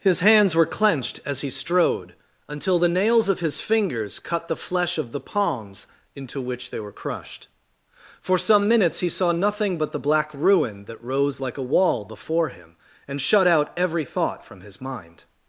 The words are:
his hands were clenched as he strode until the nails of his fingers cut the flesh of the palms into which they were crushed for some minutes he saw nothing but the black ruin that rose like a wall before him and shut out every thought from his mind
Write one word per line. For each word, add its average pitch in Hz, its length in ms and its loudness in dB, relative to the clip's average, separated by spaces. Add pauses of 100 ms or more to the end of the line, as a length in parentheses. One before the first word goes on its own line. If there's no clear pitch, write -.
his 180 200 4
hands 208 340 4
were 165 100 6
clenched 170 600 0
as 139 140 -4
he 139 100 -4
strode 135 640 0 (340)
until 170 300 0
the 175 100 4
nails 196 400 2
of 185 100 0
his 165 220 0
fingers 151 560 -2
cut - 300 -4
the 156 80 -2
flesh 175 420 -2
of 123 140 -4
the 135 80 -6
palms 123 640 -4 (300)
into 139 260 -6
which 123 300 -6
they 120 100 -6
were 104 140 -8
crushed - 560 -10 (720)
for 185 160 2
some 202 320 4
minutes 214 320 2
he 180 80 0
saw 175 240 0
nothing 196 440 0
but 151 140 -2
the 143 80 -6
black 147 340 0
ruin 139 520 2
that 113 180 -10
rose 135 380 0
like 131 160 -4
a 131 120 -4
wall 147 360 2
before 156 420 -2
him 90 300 -14 (320)
and 143 100 -4
shut 196 260 4
out 160 320 2
every 170 280 0
thought 135 400 -2
from 98 160 -16
his 101 180 -14
mind 98 460 -10 (240)